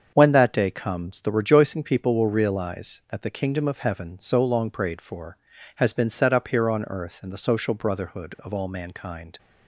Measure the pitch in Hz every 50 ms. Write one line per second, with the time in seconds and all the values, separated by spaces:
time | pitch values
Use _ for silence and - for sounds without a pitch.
0 | _ _ _ 151 147 147 143 139 123 120 - 110 101 95 - - - 104 92 87
1 | 87 90 - - - 110 104 107 104 - 151 147 147 - - 160 147 - 127 123
2 | - 127 117 113 113 107 104 110 107 104 98 98 90 87 90 92 92 - - -
3 | _ _ - 101 - - - - 139 135 139 151 147 143 135 - - 120 98 -
4 | 87 85 90 92 - - - 123 127 123 123 117 113 107 - - 104 87 85 -
5 | - - - 87 82 82 - _ _ _ - - - - _ - 131 113 - -
6 | 120 110 - - 135 127 131 123 - - - 120 113 113 110 107 104 - - 95
7 | 87 87 - - - 92 98 - - - 117 110 - - 110 104 - 110 98 95
8 | 95 85 - 98 85 80 - - - 95 101 101 95 92 95 92 87 90 87 -
9 | - 92 85 82 85 82 - - _ _ _ _ _